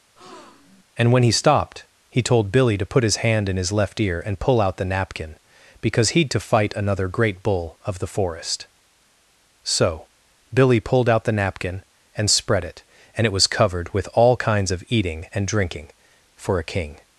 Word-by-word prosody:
And 120 +1 +3
when 125 -1 +5
he 115 - +5
stopped - - +2 0.2
he 125 - 0
told 110 -4 +1
Billy 125 -6 +3
to 100 - -4
put 135 +9 +2
his 110 -3 +2
hand 110 -3 +1
in 95 - -3
his 95 +1 -2
left 105 0 -2
ear 90 -5 -1
and 100 -3 -6
pull 130 -5 +2
out 95 -3 -1
the - - -3
napkin, 95 -4 -5 0.5
because 115 -1 +2
he'd 170 -6 +2
to - - 0
fight 105 -4 +1
another 100 -2 -2
great 100 -1 -1
bull 85 -6 -4
of 105 -3 -6
the - - -6
forest. - - -4 1.0
So - - 0 0.5
Billy 130 -3 +5
pulled 125 +2 +1
out 110 -1 +3
the 120 - 0
napkin 95 -2 -3 0.3
and 105 -2 0
spread - - +3
it, - - -14 0.3
and 110 - +3
it 110 - 0
was 95 -1 +6
covered 90 -6 0
with 95 -4 -3
all 120 +2 +6
kinds 105 -4 0
of 95 +2 -5
eating 90 -8 -2
and 100 -1 -3
drinking, 95 -3 -3 0.4
for - - -3
a - - -5
king. 75 - -7
105 Hz, 185 wpm, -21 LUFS, 95-115 Hz, 1.0 s, was